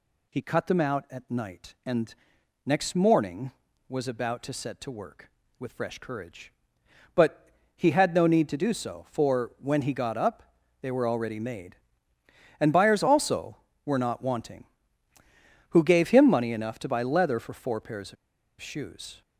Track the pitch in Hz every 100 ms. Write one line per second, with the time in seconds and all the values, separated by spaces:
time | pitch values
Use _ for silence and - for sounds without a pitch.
0 | _ _ _ 143 - 165 - 180 143 143
1 | - 131 _ 123 104 87 - _ - 120
2 | 113 - _ _ _ _ - 151 - 180
3 | 202 202 98 90 127 _ _ _ _ 131
4 | 123 117 120 120 - 127 120 - - 113
5 | 87 - - _ _ _ 120 - 98 -
6 | - 117 87 - - _ _ _ _ _
7 | _ - 160 - _ _ _ _ 175 151
8 | 190 175 170 165 147 143 208 208 104 87
9 | - - 143 127 120 _ 131 147 139 131
10 | 117 110 202 - _ _ _ _ 131 127
11 | 117 117 113 107 117 110 87 _ _ _
12 | _ _ _ _ _ _ 151 165 214 208
13 | 175 285 - 98 95 - _ _ - 135
14 | 123 123 131 120 - 92 - _ _ _
15 | _ _ _ _ _ _ _ 170 156 170
16 | 165 247 285 139 120 113 110 - 143 120
17 | 123 160 175 117 - 120 131 107 - 107
18 | 95 - _ _ _ _ - 151 101 -
19 | - - _